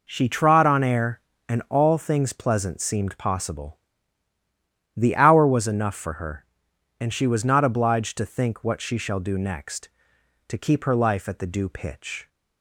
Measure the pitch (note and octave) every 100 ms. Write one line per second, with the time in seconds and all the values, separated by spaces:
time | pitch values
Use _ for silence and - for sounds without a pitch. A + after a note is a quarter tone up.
0 | _ - B2 - D#3 D#3+ D3+ C#3 C3 A#2+
1 | A#2 A#2 _ _ - A#2 - C#3 D#3 D#3+
2 | - D3 C3+ - B2+ G#2+ F#2 - - G#2+
3 | G2 - G#2 F#2+ - D2 D2 - _ _
4 | _ _ _ _ _ _ _ _ _ -
5 | A#2 F2 D3 D#3+ D3 B2+ A2 G#2 G#2 -
6 | E2 D#2+ D#2+ D#2 _ _ _ _ _ _
7 | A#2+ - C3 A#2 B2 C#3 C#3 A#2 A#2 A#2
8 | G#2+ - G#2 - B2 G#2+ A2+ A2 - A2+
9 | - G2 F#2 F#2+ F#2+ D#2+ - - - _
10 | _ _ _ _ _ A2 - D3 - A#2+
11 | A2+ G2+ - F#2 F2+ G2 F#2+ - E2+ -
12 | - - - _ _ _